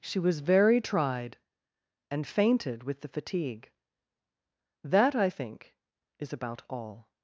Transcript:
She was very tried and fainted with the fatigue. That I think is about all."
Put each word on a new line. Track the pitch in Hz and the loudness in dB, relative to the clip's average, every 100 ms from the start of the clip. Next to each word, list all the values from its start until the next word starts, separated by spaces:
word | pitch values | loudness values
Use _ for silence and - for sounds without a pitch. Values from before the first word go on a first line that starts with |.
She | - 190 | -4 0
was | 175 156 | 0 0
very | 147 185 208 240 | 4 6 6 4
tried | - 190 139 127 120 - _ _ _ _ _ _ _ | 2 0 0 -2 -8 -14 _ _ _ _ _ _ _
and | 143 151 | -6 -2
fainted | - 214 247 143 117 | 2 4 2 -2 -6
with | 123 139 | -8 -8
the | 156 | -6
fatigue. | - - 185 143 113 - _ _ _ _ _ _ _ _ _ _ _ | -8 -4 -4 -4 -8 -16 _ _ _ _ _ _ _ _ _ _ _
That | 139 185 262 | 0 4 4
I | 277 190 | 2 -2
think | - 117 - - _ _ _ _ _ | -2 -10 -10 -20 _ _ _ _ _
is | 143 | -10
about | 135 120 120 - | -6 -8 -8 -10
all." | 127 110 107 110 _ | -10 -10 -14 _ _